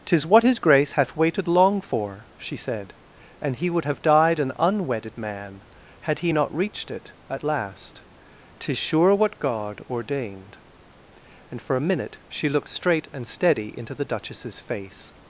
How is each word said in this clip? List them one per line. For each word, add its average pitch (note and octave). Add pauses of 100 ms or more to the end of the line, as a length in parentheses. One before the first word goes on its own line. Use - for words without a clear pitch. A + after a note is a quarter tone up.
"'Tis D#3
what G3
his A#3+
Grace D3
hath -
waited D#3+
long F#3
for," G#2 (100)
she -
said, G#2 (480)
"and C3+
he F3
would E3+
have C#3+
died D#3
an C3
unwedded D3
man G2+ (400)
had D3
he E3+
not D3+
reached G3
it - (160)
at C3+
last. B2+ (580)
'Tis B2+
sure E3+
what G#3
God G#2+ (100)
ordained." A2+ (920)
And B2
for -
a B2+
minute C#3+ (100)
she -
looked C#3
straight E3
and B2+
steady A#2
into A#2+
the C#3
Duchess's -
face. - (160)